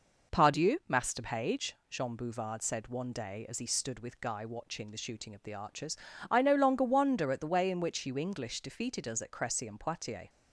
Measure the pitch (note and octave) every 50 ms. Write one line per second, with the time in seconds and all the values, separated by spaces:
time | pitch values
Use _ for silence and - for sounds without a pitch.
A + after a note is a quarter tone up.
0 | _ _ _ _ _ _ - F#3+ D#3 D3 C#3+ D3 E3 G3 C#4 F#4+ _ - C#3 B2+
1 | - - - - A#2 - B2 A2+ A#2 D#3+ B3 C#4 - - - _ _ _ - -
2 | C3 A#2+ A#2 G#2+ A#2+ A#2+ A2 A#2+ A2 A2 A2 A2 - - B2 A2+ G#2+ A#2 B2 B2
3 | B2+ B2 A2+ - A2 G2 G2 A2 A2+ - A#2 - B2 - - - - C#3 B2 A2
4 | A#2 A#2+ - _ - A#2+ A2 G#2 A2 A2+ A#2 A#2 - _ - - A2 G#2+ G#2 A2
5 | - - A#2 G#2+ - A2+ G#2 G2+ _ G#2+ G#2 G2+ G#2 - _ - C#3 D#3 - -
6 | - - - - - - - A#3+ C4 C#4+ C#4+ C#4+ C#4 C4 C4 B3+ C4+ A#3 B3+ C4+
7 | C#4+ C#4 C4 G3 D#3+ C3 C3+ - D3+ D#3 F#3 F3+ F#3 F#3+ F#3 F3 E3+ E3 - -
8 | - C3+ B2 C3+ D#3+ F#3+ G3 - B2 - - - - C3+ - - A3+ B3+ - -
9 | D3 A#2+ A2+ - A2 - - - C3 A#2+ - - B2+ G#2+ G2+ G#2 - D#3 E3 -
10 | - - A2 F2 - - _ _ _ _